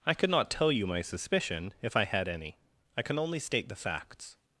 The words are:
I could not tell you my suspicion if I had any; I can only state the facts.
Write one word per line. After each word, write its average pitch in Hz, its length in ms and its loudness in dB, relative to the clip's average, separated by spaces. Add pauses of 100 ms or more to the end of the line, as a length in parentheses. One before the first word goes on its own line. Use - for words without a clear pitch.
I 160 80 2
could 185 160 2
not 160 200 4
tell 156 220 4
you 107 160 2
my 87 140 2
suspicion 90 800 -2
if 117 140 -4
I 107 100 6
had 95 220 0
any; 80 300 -8 (400)
I 123 40 -2
can 147 180 -2
only 160 200 -2
state - 300 -2
the 101 60 -8
facts. - 640 -8 (220)